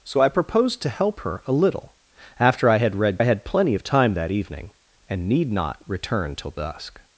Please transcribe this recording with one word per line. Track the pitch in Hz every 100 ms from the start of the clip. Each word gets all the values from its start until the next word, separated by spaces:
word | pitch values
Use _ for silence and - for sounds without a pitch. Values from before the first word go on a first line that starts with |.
So | - 135
I | 135
proposed | - 170 220 247 -
to | 143
help | - 202 208
her | - 85 -
a |
little, | 135 185 - - _ _ _ - -
after | 123 - 123
I | 110
had | 117
read | 98 104 95
I |
had | 117 107
plenty | - 190 185
of | 98
time | - 139 123
that | 87 82
evening, | 101 95 - - _ _ _ _
and | 98 90
need | 143 151
not | 101 80 - -
return | 95 - 110 78
till | 69 -
dusk. | 78 76 - - - _